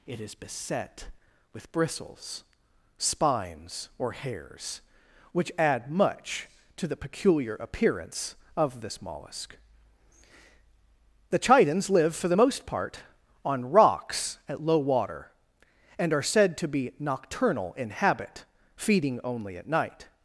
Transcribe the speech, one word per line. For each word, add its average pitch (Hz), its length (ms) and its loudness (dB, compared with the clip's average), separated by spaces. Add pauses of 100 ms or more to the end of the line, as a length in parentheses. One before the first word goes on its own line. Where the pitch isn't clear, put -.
It 113 120 -10
is 107 160 -12
beset - 720 -8 (460)
with - 180 -16
bristles, - 720 -4 (540)
spines 90 1000 -2
or 120 160 -4
hairs, - 680 -10 (500)
which 175 260 -2
add 135 320 2
much - 600 -2 (280)
to 175 100 -6
the 139 100 -6
peculiar 139 580 0
appearance - 800 -4 (220)
of 131 240 -2
this 107 200 -12
mollusk. - 560 -14 (1700)
The 175 100 0
Chitons 196 500 6
live 170 260 4
for - 120 -4
the 175 100 4
most 240 300 4
part - 360 -6 (440)
on 131 260 -4
rocks - 760 4
at 147 140 -6
low 160 160 4
water 113 520 0 (680)
and 170 140 2
are 147 100 2
said 196 360 4
to 165 100 -4
be 139 300 -4
nocturnal 139 800 -2
in 117 140 -6
habit, 123 540 -2 (320)
feeding 147 480 2
only 107 320 -6
at 87 120 -14
night. 143 400 -2 (160)